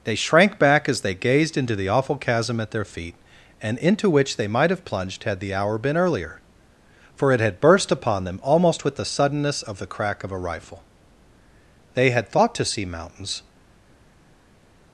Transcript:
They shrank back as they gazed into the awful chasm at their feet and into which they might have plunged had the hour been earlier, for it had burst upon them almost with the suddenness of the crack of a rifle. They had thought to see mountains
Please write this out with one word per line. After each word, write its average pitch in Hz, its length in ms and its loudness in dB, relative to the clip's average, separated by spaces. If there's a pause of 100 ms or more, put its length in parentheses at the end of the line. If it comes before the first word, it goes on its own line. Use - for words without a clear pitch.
They 113 120 -4
shrank 190 420 4
back 147 320 4
as 123 120 -2
they - 120 -4
gazed 139 440 0
into 120 180 -2
the 98 140 -4
awful 131 280 0
chasm 117 420 -2
at 110 120 -6
their 110 140 -6
feet 85 300 -12 (460)
and 110 160 -4
into 196 320 2
which 143 280 2
they 107 100 -2
might 127 240 2
have 180 140 -6
plunged 92 400 -6
had 101 140 -4
the 98 140 -6
hour 101 240 -2
been 139 200 -2
earlier, 139 440 -2 (720)
for 139 180 2
it 123 80 4
had 107 220 0
burst 180 300 6
upon 107 320 -2
them 90 180 -6
almost 165 440 2
with 139 100 -2
the 165 100 -6
suddenness 143 560 -2
of 107 160 -10
the 98 100 -10
crack - 360 -6
of 95 80 -10
a 95 80 -6
rifle. 85 460 -10 (1080)
They 127 180 4
had 120 180 0
thought 220 260 2
to 120 100 -2
see 101 200 -6
mountains 85 580 -12 (1500)